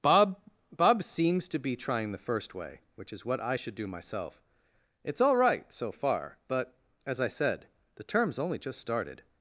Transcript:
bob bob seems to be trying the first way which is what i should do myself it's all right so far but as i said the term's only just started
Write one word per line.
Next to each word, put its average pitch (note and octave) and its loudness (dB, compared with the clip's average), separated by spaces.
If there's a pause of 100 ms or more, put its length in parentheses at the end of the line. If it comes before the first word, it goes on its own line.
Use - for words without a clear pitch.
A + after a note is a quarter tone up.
bob F#3 6 (360)
bob G#3 6
seems E3+ 0
to D#3+ -2
be B2+ -2
trying A2+ -2
the G2 -6
first - -4
way D#2 -10 (140)
which G#2 -12
is G2+ -12
what B2 -2
i A#2+ -2
should A#2+ -6
do G#2+ -6
myself F#2 -8 (600)
it's - -6
all C4 6
right A#3+ 2
so A2+ -6
far F#2 -2 (100)
but B2+ -2 (300)
as B2+ -4
i B2 2
said B2+ -2 (300)
the - -14
term's G3+ 0
only E3 -2
just - -10
started F#2 -4 (180)